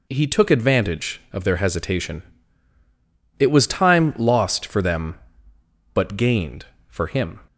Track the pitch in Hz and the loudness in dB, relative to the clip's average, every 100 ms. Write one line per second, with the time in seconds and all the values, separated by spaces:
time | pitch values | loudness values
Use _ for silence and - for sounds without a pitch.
0 | _ 131 147 - 208 139 120 131 90 78 | _ -4 0 2 4 4 4 2 0 -4
1 | - - _ 101 95 85 98 87 - 92 | -8 -12 _ -4 -2 0 0 -2 -4 -4
2 | - 80 - _ _ _ _ _ _ _ | -4 -10 -14 _ _ _ _ _ _ _
3 | _ _ _ _ 135 147 - - 185 175 | _ _ _ _ 4 4 2 2 4 4
4 | 160 123 117 120 95 - - 104 90 82 | 2 0 2 2 0 -4 -4 -2 0 -2
5 | 80 - - _ - _ _ _ _ - | -6 -10 -20 _ -20 _ _ _ _ -4
6 | 92 101 120 117 78 65 - _ _ - | -2 -2 0 0 -4 -10 -20 _ _ -6
7 | 82 135 90 - - | -4 -4 -6 -10 -20